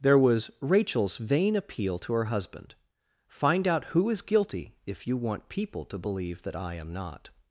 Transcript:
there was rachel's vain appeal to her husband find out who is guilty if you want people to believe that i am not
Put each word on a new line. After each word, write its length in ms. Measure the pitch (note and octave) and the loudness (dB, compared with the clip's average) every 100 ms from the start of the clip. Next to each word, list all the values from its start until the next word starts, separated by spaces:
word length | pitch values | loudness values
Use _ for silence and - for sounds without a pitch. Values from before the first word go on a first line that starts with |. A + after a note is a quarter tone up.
there 160 | C3+ C#3 | 6 6
was 340 | C3 A#2 - _ | 8 4 0 _
rachel's 560 | C#3 G3 A3 B2 G2 - | 0 2 2 0 0 -2
vain 380 | A2 C#3+ G3 | 0 2 2
appeal 440 | G#3+ - - F#2+ F2 | 0 -4 -4 -2 -2
to 140 | - | -2
her 120 | A2+ | -2
husband 500 | A2 A2 F#2+ - - - _ _ _ _ _ | 0 -2 -4 -12 -18 -20 _ _ _ _ _
find 400 | - C#3+ F3+ F#3 | 0 2 2 2
out 180 | E3 - | 0 2
who 160 | D#3+ G#3+ | 0 2
is 120 | A3 | -2
guilty 560 | - G#3 G3+ F2+ - _ | 2 2 2 -4 -8 _
if 220 | - G2 - | -10 -8 -4
you 80 | |
want 340 | B2+ A#2 G#2 _ | -2 -2 -4 _
people 360 | - G#3+ E2+ | -6 -4 -6
to 120 | D2 G2 | -8 -6
believe 440 | G#2 F#2+ F2+ E2+ | -4 -4 -4 -6
that 140 | G2 | -8
i 180 | F2 F2+ | -6 -6
am 160 | E2+ D#2+ | -6 -8
not 400 | F2+ F2+ - - _ _ | -6 -8 -10 -18 _ _